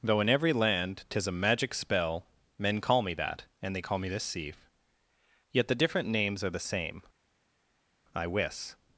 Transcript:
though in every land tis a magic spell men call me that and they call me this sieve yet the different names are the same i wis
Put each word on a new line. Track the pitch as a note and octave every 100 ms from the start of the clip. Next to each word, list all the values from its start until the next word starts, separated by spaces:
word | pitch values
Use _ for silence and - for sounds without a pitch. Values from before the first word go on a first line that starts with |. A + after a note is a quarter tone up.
though | A2 G#2+
in | G#2
every | C#3 D#3+
land | B2 A2 F#2 F#2 F#2+ -
tis | G#2+ F#2+
a |
magic | F2+ G2+ A#2 C3
spell | - - G2 E2 E2 - _ _ -
men | G2+ G#2
call | - B2+
me | G2
that | E2 D#2+ D#2 - _
and | F#2+
they | F#2+
call | - G2
me | F#2+
this | F#2+
sieve | - F2+ D2 - _ _ _ _ _ _ _ _ _
yet | B2+ -
the |
different | B2+ D#3+ F#3+ A2+
names | A2 G2+ G2
are | G2
the | E2+
same | - G2 D#2+ - - _ _ _ _ _ _ _ _ _ _
i | E2+ E2+
wis | G2 E2 - - - _